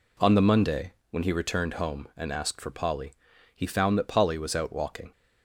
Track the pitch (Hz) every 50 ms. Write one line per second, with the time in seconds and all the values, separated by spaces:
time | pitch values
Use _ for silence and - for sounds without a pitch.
0 | _ _ _ _ - 101 104 101 98 104 107 110 101 82 78 65 92 92 _ _
1 | _ _ - 82 85 92 85 85 82 - - 90 87 82 - - 87 78 73 71
2 | 71 - _ - 80 73 71 76 76 - - - - 78 - - 85 82 76 69
3 | 67 71 _ _ _ _ _ _ _ _ _ _ 104 - - 98 95 98 101 101
4 | - - - 113 104 85 80 80 78 78 - 90 78 73 - 76 76 76 _ -
5 | - - _ _ _ _ _ _